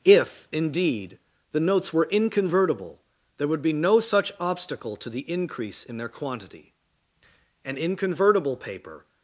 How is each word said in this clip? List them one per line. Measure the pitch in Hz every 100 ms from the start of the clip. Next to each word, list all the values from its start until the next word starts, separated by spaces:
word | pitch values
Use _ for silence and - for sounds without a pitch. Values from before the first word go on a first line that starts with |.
If, | 185 196 131 - -
indeed, | 156 160 151 180 113 92 - _ _ _
the | 151
notes | 165 196 185
were | 160 160
inconvertible, | 208 220 208 185 180 185 117 87 - _ _ _ -
there | 147
would | 156
be | 156
no | 151 175 220
such | - 202 196 -
obstacle | 180 180 - 135 117
to | 104 120
the | 120 -
increase | 175 170 - 104 -
in | - 117
their | 117
quantity. | - 143 120 95 82 73 _ _ _ _ _ _ _ _ _
An | 139 135
inconvertible | 165 185 190 156 202 202 143 123
paper | - 95 - 78 _ _